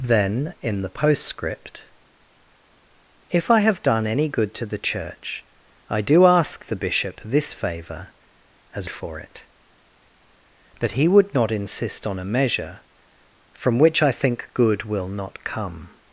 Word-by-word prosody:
Then 120 - +1
in 105 -4 -2
the 95 - -5
Postscript, 150 +8 -1 1.5
"If 175 +3 +1
I 230 - +7
have 215 -3 +2
done 110 -1 +2
any 145 +8 0
good 110 -6 -2
to 115 - -5
the 105 - -6
Church, - - -5 0.5
I 110 0 0
do 155 - +7
ask 180 -3 +4
the - - -4
Bishop - - -2
this 145 +7 +1
favour, 85 -1 -7 0.6
as - - -6
for - - -9
it, - - -16 1.3
that - - -2
he 140 +7 +3
would 200 0 +5
not 115 -4 +2
insist 100 0 -4
on 95 -3 -4
a 90 - -8
measure, 125 +4 -1 0.7
from 120 -2 0
which 160 +3 +6
I 145 -3 +5
think 125 -1 -2
good 115 -3 +2
will 100 -4 -4
not 100 -1 -9
come. 90 -8 -7
115 Hz, 145 wpm, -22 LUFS, 105-150 Hz, 1.5 s, I